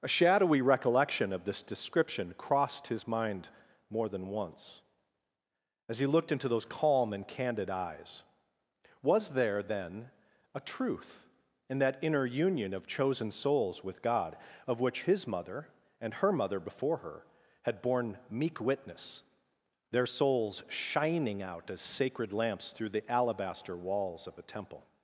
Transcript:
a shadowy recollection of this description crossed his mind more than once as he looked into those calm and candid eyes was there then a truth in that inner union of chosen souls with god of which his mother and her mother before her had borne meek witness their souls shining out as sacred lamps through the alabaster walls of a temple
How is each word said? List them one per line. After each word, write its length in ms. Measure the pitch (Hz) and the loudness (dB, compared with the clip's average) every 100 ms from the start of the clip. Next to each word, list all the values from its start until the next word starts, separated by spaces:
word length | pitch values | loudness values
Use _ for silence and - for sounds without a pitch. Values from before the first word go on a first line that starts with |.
a 40 | 135 | -2
shadowy 540 | - 175 196 185 147 | 4 6 8 6 6
recollection 680 | 127 135 127 123 147 - 101 | 6 6 6 6 4 2 0
of 140 | 95 | 0
this 160 | 92 98 | -2 -6
description 720 | - 110 - 170 160 - 87 | -8 -8 0 2 2 -2 -6
crossed 520 | - - 139 135 - - | -8 0 2 2 -2 -6
his 200 | 113 - | -6 -2
mind 420 | 113 110 98 85 - _ _ _ | 0 0 -4 -8 -20 _ _ _
more 220 | 107 110 | -4 -2
than 200 | 95 92 | -4 -4
once 520 | 107 90 73 - - _ _ _ _ _ _ _ _ _ _ - | -4 -6 -8 -18 -20 _ _ _ _ _ _ _ _ _ _ -10
as 120 | 113 | -2
he 80 | 139 | 4
looked 240 | 156 165 | 4 4
into 160 | 139 127 | 0 2
those 180 | 117 | 0
calm 480 | - - 156 135 117 | 0 0 4 4 4
and 140 | 101 98 | -2 -6
candid 420 | - 127 110 95 | -4 -2 -2 -2
eyes 540 | 92 87 76 - - - _ _ _ _ _ - _ | -2 -4 -8 -14 -16 -16 _ _ _ _ _ -20 _
was 300 | 135 208 208 | 2 2 2
there 280 | 131 117 101 | 2 2 2
then 480 | 104 104 87 98 123 _ _ _ _ | 0 -4 -4 -10 -12 _ _ _ _
a 40 | 143 | -12
truth 680 | - - 254 - - - - _ _ _ _ | -10 -4 -2 -2 -8 -20 -20 _ _ _ _
in 80 | 135 | 2
that 240 | 135 135 | 2 2
inner 220 | 165 147 | 0 2
union 480 | 127 127 185 170 98 | 0 0 2 2 -2
of 140 | 95 - | -4 -6
chosen 420 | - 139 127 110 | 0 0 0 -4
souls 540 | - 139 143 101 87 | -2 2 2 2 -2
with 180 | 95 90 | -10 -4
god 360 | 117 117 82 - - - | 0 0 0 -8 -20 -12
of 160 | - 117 | -4 0
which 220 | 123 - | 0 0
his 240 | - 196 127 | 2 0 0
mother 420 | 92 85 113 156 _ _ _ | -4 -4 -12 -12 _ _ _
and 160 | 113 | -8
her 160 | 107 196 | 2 2
mother 280 | 170 98 98 | 4 0 -2
before 380 | 82 - 139 160 | -6 -4 -2 -2
her 300 | 82 73 - _ _ _ | -6 -14 -18 _ _ _
had 200 | - 104 | -6 -2
borne 340 | 123 123 120 98 - | 0 0 0 -6 -8
meek 320 | 110 156 - | -4 -4 0
witness 640 | 110 135 104 82 - - _ _ _ _ _ _ _ | 0 0 -4 -14 -14 -16 _ _ _ _ _ _ _
their 160 | 123 123 | 0 0
souls 560 | - 139 127 107 98 - | 2 4 4 0 -6 -10
shining 720 | - - 147 156 170 127 101 | -8 -2 0 2 2 0 -2
out 280 | 92 85 - | -6 -8 -10
as 120 | 92 | -10
sacred 500 | - - 131 127 110 | -10 -2 -2 -2 -4
lamps 400 | 101 113 98 - | 0 0 -2 -10
through 180 | - 107 | -8 -4
the 200 | 107 - | -4 0
alabaster 680 | 120 123 101 95 87 - 87 | 0 2 0 -4 -6 -10 -8
walls 500 | 90 101 95 82 - | -4 -2 -2 -6 -12
of 120 | 85 | -14
a 40 | |
temple 440 | - 107 92 - _ _ | -12 -12 -10 -16 _ _